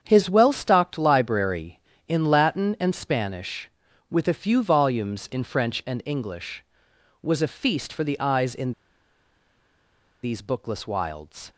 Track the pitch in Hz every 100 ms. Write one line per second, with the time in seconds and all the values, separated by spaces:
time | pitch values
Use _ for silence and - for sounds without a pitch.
0 | - 214 180 202 247 269 - 185 175 -
1 | 156 135 113 107 98 87 80 - _ _
2 | - 165 156 147 156 190 202 208 180 180
3 | - 135 101 92 90 - - _ _ _
4 | _ 170 170 165 202 247 208 151 139 120
5 | 101 101 - 131 120 139 117 113 - 123
6 | 139 143 107 87 - - _ _ _ _
7 | _ _ - 151 151 - 269 156 - -
8 | 151 143 139 131 127 120 127 117 _ _
9 | _ _ _ _ _ _ _ _ _ _
10 | _ _ 123 110 104 127 - 104 - 101
11 | 82 76 76 - -